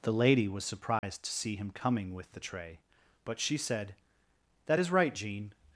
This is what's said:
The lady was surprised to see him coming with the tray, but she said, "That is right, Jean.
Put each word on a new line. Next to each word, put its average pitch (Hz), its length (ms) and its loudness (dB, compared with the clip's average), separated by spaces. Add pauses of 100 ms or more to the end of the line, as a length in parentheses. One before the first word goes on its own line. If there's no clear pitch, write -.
The 110 100 2
lady 120 360 6
was 98 160 -6
surprised 104 600 -4
to - 80 -8
see 107 260 -4
him 101 160 -6
coming 104 420 -2
with 92 180 -12
the - 80 -14
tray, 82 380 -10 (460)
but 113 160 -6
she 147 180 0
said, 104 380 -4 (720)
"That 156 140 4
is 175 120 0
right, 180 240 6
Jean. 104 400 -6 (200)